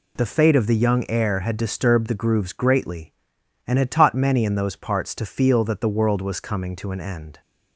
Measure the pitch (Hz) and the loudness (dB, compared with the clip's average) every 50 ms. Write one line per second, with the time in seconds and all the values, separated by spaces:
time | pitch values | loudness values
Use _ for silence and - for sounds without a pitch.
0 | _ _ _ - 120 - - - 156 160 147 131 107 107 117 107 117 120 123 123 | _ _ _ -4 -4 -2 2 4 4 6 6 4 4 2 2 2 4 2 2 0
1 | - - 113 117 113 107 98 95 90 113 110 110 117 107 - - - 123 120 117 | 0 -2 -2 0 0 0 0 0 -2 -4 -4 -4 -4 -6 -4 0 2 4 4 4
2 | 113 110 113 101 113 113 113 110 95 90 - - 123 127 131 135 - - 87 82 | 2 0 -4 -2 0 2 2 2 0 -4 -6 -2 0 2 2 2 0 -4 -8 -10
3 | 80 _ _ _ _ _ _ _ _ _ _ _ _ - 123 135 131 127 - 156 | -10 _ _ _ _ _ _ _ _ _ _ _ _ -2 0 0 0 0 4 4
4 | 156 - - 131 135 135 131 127 113 104 104 101 98 101 - _ - - 104 95 | 4 4 4 0 0 2 2 2 2 2 0 0 0 -2 -4 _ -6 -4 -4 -4
5 | - - - - 113 - - - 131 131 127 117 110 104 107 - - 107 104 110 | -4 -6 -8 -8 -8 -8 -2 0 2 4 4 2 2 0 -2 -2 -2 -2 0 0
6 | 110 110 104 95 95 98 92 - - - 107 95 92 90 92 90 - 101 95 92 | 0 0 0 0 -2 -4 -6 -6 -6 -6 -4 -4 -4 -6 -6 -6 -6 -6 -6 -6
7 | 85 98 92 80 78 78 76 - _ _ _ _ _ _ _ | -6 -6 -8 -8 -10 -14 -16 -20 _ _ _ _ _ _ _